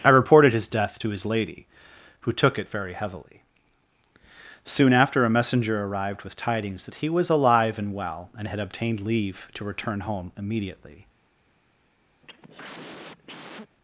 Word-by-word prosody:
I - - +8
reported 135 0 +9
his 115 -2 -2
death 105 -3 -2
to 115 - -4
his 100 -1 -6
Lady, 110 0 -3 0.6
who - - -2
took - - +2
it - - -7
very 100 -4 -7
heavily. 95 -1 -11 1.2
"Soon 135 -3 +4
after 130 0 +5
a - - +1
messenger 115 -2 +1
arrived 100 0 -5
with 95 - -15
tidings 105 -5 -4
that - - -15
he 150 - -4
was 175 +1 0
alive 120 -7 +4
and 100 -1 -6
well, 90 -3 -8
and 105 - -8
had 105 - -7
obtained 110 +3 -4
leave 100 -2 -4
to 105 - -9
return 105 0 -6
home 95 -4 -8
immediately. 100 -2 -8
110 Hz, 145 wpm, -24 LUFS, 100-120 Hz, 1.2 s, reported